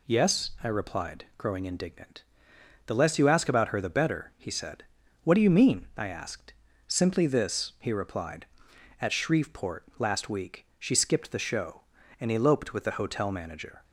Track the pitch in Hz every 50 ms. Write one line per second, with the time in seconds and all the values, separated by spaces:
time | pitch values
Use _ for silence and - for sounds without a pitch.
0 | _ - 113 113 147 202 - - - - - - - 117 107 104 92 - - 101
1 | 87 80 76 - - _ _ - - 110 98 92 95 92 90 87 92 85 - -
2 | - _ _ - _ _ _ _ _ _ - - - - - _ _ - 113 113
3 | 151 160 156 - 143 139 156 165 - - 127 117 110 - - 101 92 90 - 135
4 | 156 - 98 78 - - _ _ - 107 - - - 78 - - - _ _ _
5 | _ _ _ _ _ 160 175 220 214 202 165 185 262 247 117 90 - - - -
6 | 110 95 85 80 - - - - _ - - _ _ _ _ _ _ _ - -
7 | 180 180 185 196 175 147 131 123 104 90 - - - - _ _ - 123 110 101
8 | 92 - - 104 87 80 76 85 - _ _ _ - _ - - - - - _
9 | 123 107 - - - - 165 160 139 - _ - - 90 82 80 _ - _ -
10 | 117 107 98 - - - 110 98 90 87 - - _ _ _ _ - - 127 -
11 | - - 165 151 - - - 104 - - 123 110 87 80 - - _ _ _ _
12 | _ - - _ 127 113 113 113 117 147 147 - - - - 104 - 107 - -
13 | 104 95 - - 104 101 95 90 82 82 80 78 - - - - _ _